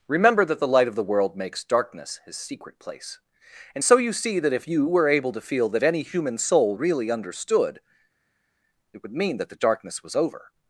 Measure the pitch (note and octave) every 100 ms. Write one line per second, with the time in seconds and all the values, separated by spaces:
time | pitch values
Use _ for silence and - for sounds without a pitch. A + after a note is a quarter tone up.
0 | - D#3 A3 A3 E3+ D3+ C#3 B2+ B2 A2
1 | G2 G#2 G2 F#2+ F#2 - - A#2+ A#2+ E2+
2 | C#2+ - - - - - - _ - C#2
3 | - - _ _ - - - C#3 - B3
4 | A#3+ G3+ A#3 F#3+ D3 B2+ - E3 C#3+ F3+
5 | D3+ D3 B2+ A2 - C3+ A2 G#2+ D3 E3+
6 | C3+ F3+ D3 A2+ - E3+ G#2+ G2+ E3 D3+
7 | A2 A2+ F2+ - - G#3+ G2+ - _ _
8 | _ _ _ _ _ _ _ _ _ G#2
9 | G#2 C3 G3 A#2+ E2+ G#2 A#2 A2 F#2 -
10 | D#2+ C3 D#3+ C2+ - _